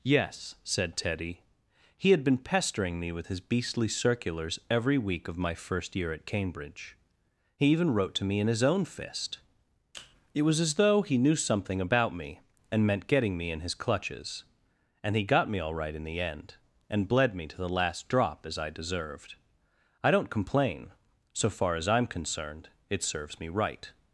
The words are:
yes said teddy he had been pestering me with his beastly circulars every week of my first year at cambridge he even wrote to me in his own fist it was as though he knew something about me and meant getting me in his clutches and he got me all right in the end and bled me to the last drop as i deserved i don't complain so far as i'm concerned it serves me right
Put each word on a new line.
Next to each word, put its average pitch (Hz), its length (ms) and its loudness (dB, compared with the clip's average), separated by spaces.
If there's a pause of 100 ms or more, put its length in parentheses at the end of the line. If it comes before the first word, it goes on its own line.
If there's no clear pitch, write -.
yes - 600 0
said 87 340 -2
teddy 82 460 -4 (520)
he - 140 2
had 175 140 6
been 131 160 4
pestering 98 600 -2
me 85 120 -4
with 85 160 -6
his 92 160 -6
beastly 120 480 0
circulars 85 680 -2 (120)
every 120 280 2
week 95 300 -2
of 85 100 -6
my 85 160 0
first - 400 -6
year 85 200 -2
at 76 120 -12
cambridge 85 720 -6 (640)
he 143 100 2
even 165 220 4
wrote 101 260 2
to - 80 -2
me 98 160 2
in 107 80 2
his 113 160 2
own 170 220 2
fist - 540 -10 (960)
it 147 100 0
was 156 180 4
as 156 140 0
though 208 260 6
he 135 160 2
knew 143 180 6
something 95 460 0
about 113 340 2
me 76 240 -10 (320)
and 107 160 4
meant 101 200 0
getting 117 280 2
me 85 160 -4
in 78 80 -4
his 87 140 -6
clutches - 720 -4 (580)
and 107 140 0
he 104 60 2
got 123 260 4
me 101 100 -2
all 80 140 -2
right 78 220 -4
in 78 100 -6
the 82 160 -4
end 76 320 -8 (360)
and 104 180 0
bled 120 280 2
me 82 120 -6
to - 100 -14
the 92 100 -4
last 90 400 -2
drop 101 380 0
as 78 120 -8
i 78 120 -4
deserved 80 680 -6 (680)
i 139 100 4
don't 202 180 0
complain 104 600 0 (420)
so - 160 0
far 90 260 0
as 82 140 -2
i'm 117 180 4
concerned 80 640 -8 (200)
it 98 140 -2
serves 73 340 -6
me 82 120 -8
right 90 420 -4 (220)